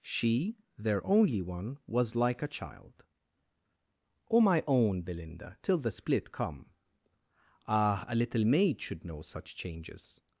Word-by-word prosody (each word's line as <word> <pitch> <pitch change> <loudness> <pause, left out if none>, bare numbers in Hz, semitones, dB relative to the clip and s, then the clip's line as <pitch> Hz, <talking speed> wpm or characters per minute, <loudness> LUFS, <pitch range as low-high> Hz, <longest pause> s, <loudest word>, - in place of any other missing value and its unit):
She, 125 - 0 0.2
their 105 -2 -1
only 195 - +4
one, 90 +9 -6
was 120 -1 0
like 120 +1 +1
a 150 - -1
child 145 - -11 1.3
o' 230 - +7
my 190 -8 +5
own, 115 -10 +3
Belinda, 85 +2 -10
till 190 -2 +2
the 120 -8 -2
split - - -1
come! 70 - -6 1.0
Ah, 105 -2 +2
a 120 - -3
little 115 -1 +1
maid 155 - +4
should 80 - -6
know 80 -3 -9
such - - -11
changes!" 80 -2 -10
115 Hz, 140 wpm, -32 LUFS, 95-140 Hz, 1.3 s, o